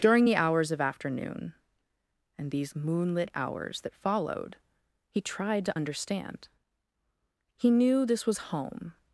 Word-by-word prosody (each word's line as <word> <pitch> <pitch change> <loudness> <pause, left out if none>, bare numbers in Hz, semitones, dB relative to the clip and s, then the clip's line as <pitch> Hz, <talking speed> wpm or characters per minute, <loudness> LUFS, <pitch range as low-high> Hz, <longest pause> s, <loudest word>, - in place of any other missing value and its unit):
During 230 +2 +8
the 230 -3 +6
hours 160 -1 +4
of 160 - -1
afternoon, 135 -1 -4 0.8
and 145 -1 -7
these 140 +1 -3
moonlit 175 +3 -1
hours - - -4
that - - -8
followed, - - -2 0.5
he 210 - -1
tried 200 +1 -2
to 200 -6 -1
understand. 155 +6 -5 1.1
He 245 -1 +5
knew 255 +2 +6
this 235 -2 0
was 220 -2 0
home. 165 +2 -7
175 Hz, 130 wpm, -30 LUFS, 155-220 Hz, 1.1 s, During